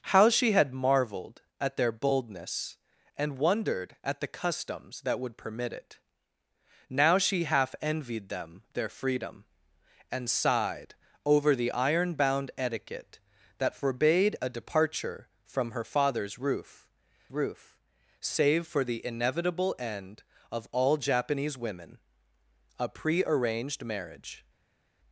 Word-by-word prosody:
How 200 +3 +9
she 235 0 +5
had 155 -10 +5
marveled 130 -5 +1 0.2
at 135 0 -2
their 120 - +3
boldness 115 -6 -2 0.4
and 145 -1 -2
wondered 165 - +1
at - - -2
the - - -3
customs - - -5
that - - -1
would 125 -3 -6
permit 120 +2 -5
it! - - -13 0.9
Now 150 +7 +6
she 185 -3 +3
half 135 -4 +2
envied 125 -10 -3
them 85 +4 -8
their - - -2
freedom, 130 -3 -4 0.7
and 125 -2 -3
sighed - - +1 0.3
over 150 0 +6
the 120 -1 0
iron 165 +7 +2
bound 135 -1 +1
etiquette 125 -4 -5 0.4
that - - +1
forbade 155 - +4
a 130 - -1
departure 155 +6 -1
from 125 -3 -3
her 115 -1 -4
father's 135 -7 0
roof 135 +1 -4 0.4
roof - - -5 0.4
save 160 +3 +3
for 145 -4 +1
the 120 -2 -4
inevitable 165 +10 0
end 105 -4 -7 0.3
of 115 -3 -5
all 130 +4 +4
Japanese 140 +2 0
women 100 -9 -8 0.8
a - - -1
prearranged 140 -6 0
marriage. 105 -5 -8
135 Hz, 120 wpm, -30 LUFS, 120-155 Hz, 0.9 s, How